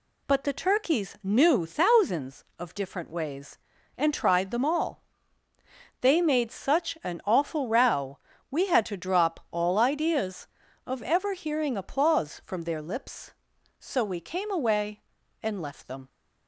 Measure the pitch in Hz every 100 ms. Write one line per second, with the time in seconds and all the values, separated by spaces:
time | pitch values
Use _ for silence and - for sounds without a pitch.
0 | _ _ - 277 285 269 359 415 - 254
1 | 196 - 190 214 339 233 165 - 381 480
2 | 294 170 131 - _ - 165 - 190 185
3 | 156 170 151 139 139 - _ _ _ -
4 | 302 - 208 180 190 240 277 339 175 -
5 | _ _ _ _ _ _ _ - - _
6 | 254 320 339 254 233 - - 330 - -
7 | 185 170 - 240 285 311 247 226 254 147
8 | 135 139 _ _ _ 285 392 302 - 190
9 | 185 180 165 - - 170 170 190 247 285
10 | 311 320 185 - - _ _ _ - 254
11 | 233 349 403 370 302 302 302 220 - -
12 | 311 311 151 - - 180 165 156 151 240
13 | - - - _ _ _ _ _ - 262
14 | 214 175 - 359 415 381 240 208 208 208
15 | _ _ _ _ 220 208 147 - - 135
16 | 131 _ _ _